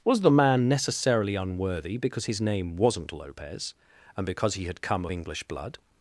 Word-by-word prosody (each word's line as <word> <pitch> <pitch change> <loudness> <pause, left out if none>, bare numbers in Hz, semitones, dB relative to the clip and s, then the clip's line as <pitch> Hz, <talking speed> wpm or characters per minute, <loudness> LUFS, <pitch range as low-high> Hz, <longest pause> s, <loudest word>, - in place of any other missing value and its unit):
Was 245 -2 +4
the 160 -4 +8
man 135 -3 +6
necessarily 125 -6 +2
unworthy 95 0 -4
because 120 -3 -3
his 115 -2 -3
name 95 -6 -2
wasn't 95 -6 +1
Lopez, 70 -2 -10 0.4
and 95 - -3
because 95 +2 -1
he 95 -2 -6
had 90 - -8
come 90 -3 -2
of 90 - -5
English 85 -3 -6
blood? - - -10
100 Hz, 180 wpm, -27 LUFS, 90-125 Hz, 0.4 s, the